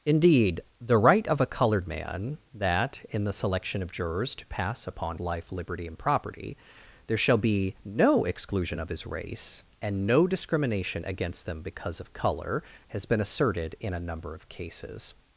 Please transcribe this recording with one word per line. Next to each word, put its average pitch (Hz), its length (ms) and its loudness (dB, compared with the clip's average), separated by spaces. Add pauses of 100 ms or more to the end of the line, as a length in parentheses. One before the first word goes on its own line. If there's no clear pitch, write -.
Indeed, 147 560 6 (180)
the 117 180 4
right 147 300 6
of 147 120 0
a 135 60 4
colored 107 420 2
man 85 520 -6 (160)
that, 101 560 0
in 104 120 0
the 101 100 0
selection 95 500 -2
of 90 80 -8
jurors 90 440 -4
to - 120 -14
pass 101 400 -4
upon 85 320 -6
life, 87 320 -4
liberty 87 360 -6
and 80 120 -12
property, - 580 -4 (500)
there 110 100 0
shall 123 200 4
be 101 380 2 (100)
no 143 380 4
exclusion 90 560 -2
of 82 100 -6
his 87 160 -6
race 85 580 -6 (180)
and 101 260 -2
no 147 220 4
discrimination 123 760 -2
against 90 420 -4
them 80 160 -6
because - 360 -6
of - 140 -12
color 85 500 -2 (260)
has 104 160 -6
been 110 160 2
asserted 90 600 0
in 95 120 -4
a 87 60 -4
number 82 360 -8
of - 120 -16
cases. - 680 -8 (220)